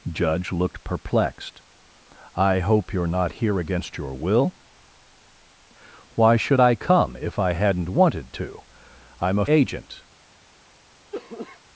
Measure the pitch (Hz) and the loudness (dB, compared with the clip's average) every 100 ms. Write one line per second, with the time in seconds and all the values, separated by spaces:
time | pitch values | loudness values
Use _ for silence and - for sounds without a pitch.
0 | - 80 82 82 90 87 87 - - 87 | -8 -2 0 0 -2 -2 -2 -4 -8 -6
1 | - 117 80 - - - _ _ _ - | -2 0 0 -4 -18 -20 _ _ _ -20
2 | _ - - - 98 92 87 107 - 95 | _ -20 -12 0 2 2 2 0 0 -2
3 | 85 90 87 - 110 98 82 90 - - | 0 0 -2 -2 -2 -2 -2 -4 -4 -10
4 | 69 67 82 110 180 - _ _ - _ | -10 -6 0 2 0 -4 _ _ -20 _
5 | _ _ _ _ _ _ _ - - - | _ _ _ _ _ _ _ -20 -20 -20
6 | - - 113 117 - 131 123 117 - 180 | -8 2 4 4 2 4 4 2 2 2
7 | 82 62 85 - 92 85 101 90 85 113 | 2 -4 -8 -2 -2 2 0 0 -2 2
8 | 180 85 71 - 92 - - - - - | 2 2 -10 -10 -10 -10 -20 -20 -20 -20
9 | - - 92 101 101 156 120 65 - - | -20 -4 -2 0 2 2 0 -4 -12 -20
10 | _ _ _ _ _ _ _ _ _ _ | _ _ _ _ _ _ _ _ _ _
11 | _ - - - - - _ | _ -14 -12 -14 -14 -16 _